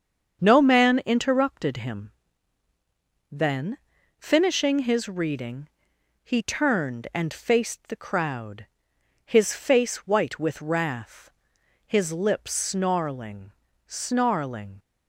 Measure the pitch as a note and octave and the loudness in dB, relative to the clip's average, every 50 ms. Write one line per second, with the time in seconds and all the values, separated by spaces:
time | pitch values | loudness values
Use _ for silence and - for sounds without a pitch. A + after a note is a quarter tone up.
0 | _ _ _ _ _ _ _ _ F3 G3 A#3 D4 C#4+ C4 B3+ B3 B3 B3 B3+ C4 | _ _ _ _ _ _ _ _ 6 6 8 8 8 6 6 6 6 4 4 2
1 | - - A#3 A#3 - C4+ B3+ B3+ C#4 C4+ _ _ - D3 C3 A#2+ G#2+ B2+ A2+ G2+ | 0 0 0 0 2 2 2 2 0 0 _ _ -4 -4 -4 -4 -8 -6 -8 -8
2 | G#2 G#2+ _ _ _ _ _ _ _ _ _ _ _ _ _ _ _ _ _ _ | -12 -14 _ _ _ _ _ _ _ _ _ _ _ _ _ _ _ _ _ _
3 | _ _ _ _ _ _ D3 C#3+ D#3+ D3 C#3 C3 C#3 F#3+ C4 _ _ _ _ _ | _ _ _ _ _ _ -4 -2 0 0 0 -2 -4 -6 -8 _ _ _ _ _
4 | _ _ _ _ - - D4 D#4 F4+ F#4 - - - C#4 C#4 C#4+ B3+ A3+ A#3 A#3 | _ _ _ _ 0 2 4 4 4 4 2 0 0 0 0 0 0 0 -2 -2
5 | A3 G#3+ F#3 F3+ E3+ D#3 D3 B2+ B2 A#2+ A#2+ C3+ D3 _ _ _ _ _ _ _ | -2 -6 -4 -4 -2 -2 -2 -4 -6 -10 -10 -12 -14 _ _ _ _ _ _ _
6 | _ _ _ _ _ - B3 A#3 - - - - D4+ C#4+ A#3 F#3 D3+ C3 B2 A#2 | _ _ _ _ _ -2 -2 -2 -2 -4 -4 0 0 2 2 2 0 -2 -6 -8
7 | A#2 - - - E3 D#3 - - - - A#3+ A#3+ A3+ - - _ _ - A3+ _ | -10 -8 -4 -4 -4 -4 -4 -6 0 2 2 2 2 -2 -10 _ _ -12 -12 _
8 | - - - F3+ E3 D3+ C3+ A#2+ A2+ G#2+ G#2 G2+ G#2+ _ _ _ _ _ _ _ | -8 -4 -2 -2 -2 -2 -4 -8 -10 -12 -14 -16 -18 _ _ _ _ _ _ _
9 | _ _ _ _ _ _ - A3+ G3+ - - - - - C4+ B3 B3 - - - | _ _ _ _ _ _ 4 4 4 4 -6 -8 0 4 4 4 4 0 -6 -12
10 | _ - G3+ G#3+ F3+ C3+ - - D3+ D#3+ - - D3+ D3+ E3 E3 E3 D#3 B2+ A#2 | _ 0 2 2 2 0 -4 -4 -4 -4 -4 -4 -6 -2 -2 0 0 -2 -4 -6
11 | A2 _ - - - _ _ _ _ _ _ _ _ _ _ _ _ _ - G#3 | -10 _ -20 -20 -20 _ _ _ _ _ _ _ _ _ _ _ _ _ 0 0
12 | F#3 D#3 E3 E3 G3 G#3+ F#3+ - _ - - - - - - F#3+ F#3 F#3 F#3 F3 | 0 0 -4 -2 0 -2 -2 -2 _ -8 -6 -6 -6 -4 -4 -2 0 0 0 0
13 | D#3+ D3 C3+ B2+ A2+ G#2+ G2+ G2+ F#2+ G2+ _ _ _ _ _ _ _ _ - - | -2 -4 -6 -8 -10 -12 -12 -14 -16 -20 _ _ _ _ _ _ _ _ -12 -10
14 | - - B3 B3 B3 A#3+ G#3+ E3 C#3+ C3 B2 G#2+ G#2 G2 F#2+ F#2+ _ _ _ _ | -6 -4 -2 0 2 2 0 0 -2 -4 -6 -8 -10 -12 -16 -18 _ _ _ _
15 | _ | _